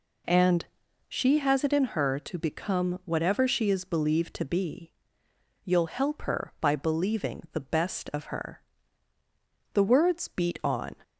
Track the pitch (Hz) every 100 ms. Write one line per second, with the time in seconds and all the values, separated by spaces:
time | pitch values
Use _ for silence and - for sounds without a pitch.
0 | _ _ - 180 180 175 - _ _ _
1 | _ - 254 294 269 269 277 285 262 -
2 | 139 139 - 165 156 - - 185 180 180
3 | - 165 165 208 262 - 214 190 - 160
4 | 151 156 170 - 143 175 175 - 165 _
5 | _ _ _ _ _ _ - 175 165 -
6 | 285 302 - - - _ 151 147 160 160
7 | 196 220 120 - - - 131 160 180 -
8 | - 147 - - - - _ _ _ _
9 | _ _ _ _ _ _ _ - 202 262
10 | 349 330 - - 175 - 143 123 69 -
11 | _